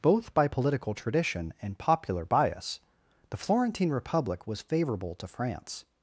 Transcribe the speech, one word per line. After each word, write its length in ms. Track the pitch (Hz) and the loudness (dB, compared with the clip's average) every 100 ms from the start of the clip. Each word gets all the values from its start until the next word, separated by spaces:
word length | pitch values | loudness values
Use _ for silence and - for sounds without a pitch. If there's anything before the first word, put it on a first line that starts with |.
Both 320 | 147 220 - | 4 4 2
by 140 | - | 2
political 480 | 147 - 135 139 - | 2 2 0 0 -4
tradition 600 | 107 - 87 85 87 82 - | -4 -2 0 0 -4 -6 -8
and 160 | 104 98 | -10 -4
popular 460 | - 160 - 90 | 2 2 2 -4
bias 560 | 80 123 143 - - - _ _ _ _ _ | 2 4 4 0 -10 -12 _ _ _ _ _
the 60 | - | -8
Florentine 520 | - 226 247 - 175 | 0 2 2 0 0
republic 580 | 135 - 160 110 87 - | 0 0 0 0 -4 -6
was 140 | 107 | -8
favorable 520 | - 160 156 101 92 | -2 0 0 -2 -4
to 140 | 87 95 | -8 -12
France. 580 | - 123 92 - - - _ | -6 -6 -6 -10 -14 -16 _